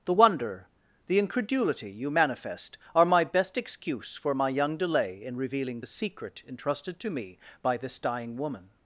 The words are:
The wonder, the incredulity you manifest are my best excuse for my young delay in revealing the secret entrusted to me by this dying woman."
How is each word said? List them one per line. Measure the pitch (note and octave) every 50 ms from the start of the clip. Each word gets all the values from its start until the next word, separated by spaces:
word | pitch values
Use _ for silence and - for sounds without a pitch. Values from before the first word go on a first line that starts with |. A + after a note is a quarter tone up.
| _
The | -
wonder, | F3+ F#3+ A3+ A3 F#3+ C3+ A#2+ G#2+ F#2+ F#2 - _ _ _ _ _ _ _ _
the | - F#3 G3+
incredulity | G#3 F#3 - B3 G#3+ - C4 C4+ A#3 E3 B2 - A2+ G2+
you | G2 G#2+ B2+ C#3+
manifest | D3 E3 D#3+ C#3 A#2+ - - A2 F2 - - - - _ - - _
are | E3 E3+
my | F3 F3+ F3 E3
best | C3+ - F3+ F#3+ - -
excuse | B3+ - - - - - F3+ C#3 G#2+ - - -
for | - - D3 C#3
my | C3+ C3+ C3+
young | C3 C#3 C#3+ D3+ D#3+
delay | D#3 F#3 F3 D#3+ C#3 A2+ F#2 F#2 G2 G#2+
in | B2+ B2
revealing | B2 C3 A#2+ C3+ C#3 C3 B2+ A#2+ A#2
the | A2
secret | - - - A3 G3 - - A#2 G2 _ - -
entrusted | - B2+ - - C#3+ C#3+ - - F#3 F3 _
to | - A3
me | F3 C3 G#2 F2+ F2+ _ - - - _
by | - C3 B2
this | A#2+ B2+ B2+ - -
dying | - C3 A#2+ A#2+ A#2 A#2 A#2
woman." | B2 D3 D3+ C3 F#2+ F2+ F#2+ _ _ _